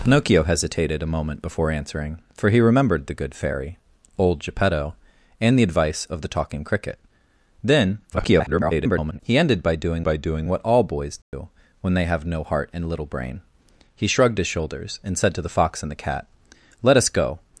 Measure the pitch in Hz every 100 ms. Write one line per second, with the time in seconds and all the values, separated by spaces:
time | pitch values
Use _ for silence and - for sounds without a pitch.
0 | 123 143 - 90 78 80 82 - 78 78
1 | 80 80 78 73 80 - 80 76 71 80
2 | 73 80 _ - 104 117 117 123 135 82
3 | 71 78 67 - 71 69 69 90 _ _
4 | _ - 90 80 - - 98 80 73 -
5 | _ _ _ _ 113 127 107 82 78 -
6 | - 80 76 - 71 71 78 104 - -
7 | _ _ _ _ _ _ 113 147 95 107
8 | _ - - 87 - 87 - 78 - 90
9 | 76 - - 123 170 98 85 82 87 82
10 | 82 78 80 78 80 92 110 123 95 73
11 | 71 - _ 67 - _ _ _ 95 90
12 | 85 85 78 82 76 76 - 87 82 80
13 | 73 69 62 64 _ _ _ _ _ _
14 | 107 - 123 101 87 87 78 69 87 -
15 | 101 90 104 - 80 - 85 - 76 73
16 | - 67 - _ _ - _ _ 120 135
17 | - 95 67 76 _ _